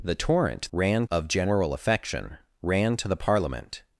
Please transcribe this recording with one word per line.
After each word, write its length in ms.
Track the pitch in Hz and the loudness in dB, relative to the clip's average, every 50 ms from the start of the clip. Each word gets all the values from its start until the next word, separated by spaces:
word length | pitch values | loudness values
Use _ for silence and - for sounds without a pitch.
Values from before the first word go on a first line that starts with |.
| - | -2
The 120 | 87 85 | -4 -2
torrent, 520 | - - - 160 180 156 80 57 - - - | -2 0 2 2 2 2 0 -2 -6 -10 -4
ran, 360 | - 85 92 98 107 113 120 110 | 0 0 2 2 2 2 0 0
of 180 | 85 85 78 78 | 0 -2 0 0
general 440 | 101 95 90 95 104 98 90 76 | 0 0 2 2 2 2 2 0
affection 640 | 69 - - 110 110 107 - - - 62 50 50 - - _ _ _ _ | -2 -2 0 0 0 0 0 -6 -6 -6 -8 -10 -14 -18 _ _ _ _
ran 360 | - 85 92 98 104 113 120 113 | -2 0 2 2 2 2 0 -2
to 100 | - 98 | -2 -2
the 80 | 92 | -2
parliament. 680 | - - - 104 104 85 71 64 58 - - - - - _ _ | -2 2 2 2 2 2 0 -4 -8 -10 -12 -18 -18 -18 _ _